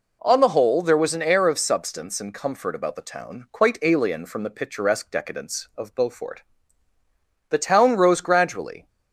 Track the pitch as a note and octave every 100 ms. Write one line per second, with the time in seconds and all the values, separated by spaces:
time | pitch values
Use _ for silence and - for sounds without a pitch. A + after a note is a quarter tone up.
0 | _ _ - C4 C4 D#3 A#2+ C#3+ F3 D#3
1 | D#3 E3 D#3+ F#3+ F3+ C#3+ - F#2+ - E2
2 | E2+ - G2+ G2+ C#3 C3 F#2+ D#2+ D2+ -
3 | - C#2 A#1+ G#2+ B2 - A3+ A#3 D#3+ D#3+
4 | A2 D#2+ F2 A2+ G#2 - C3+ - G2+ A2
5 | - E2 - D2 C#2+ - - - G#2+ -
6 | A#2+ - - - _ _ _ _ _ _
7 | _ _ _ _ _ D3+ - F#3+ B3+ A3
8 | F3+ F3 - F3 F3+ G2 C2 G1+ _ _
9 | _